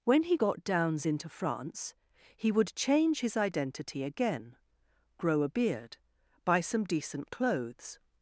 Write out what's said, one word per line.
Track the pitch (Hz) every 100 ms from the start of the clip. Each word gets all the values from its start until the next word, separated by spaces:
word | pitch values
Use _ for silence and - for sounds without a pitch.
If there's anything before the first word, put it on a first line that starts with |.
When | - 285
he | 339
got | 349 208 190
downs | - 180 165 156 160
into | 151 165
France | - 170 117 139 - - _ _ _ - _
he | 220
would | 208 214 -
change | - 294 320 302
his | 233 220
identity | 202 160 135 - 147 139
again | 135 - 240 135 117 120 _ _ _ _ _ _
grow | 170 151
a | 147
beard, | 240 233 120 117 - _ _ _ _ -
buy | 175
some | 170 226
decent | 196 160 - 139 -
clothes. | - 247 160 120 - - - _ _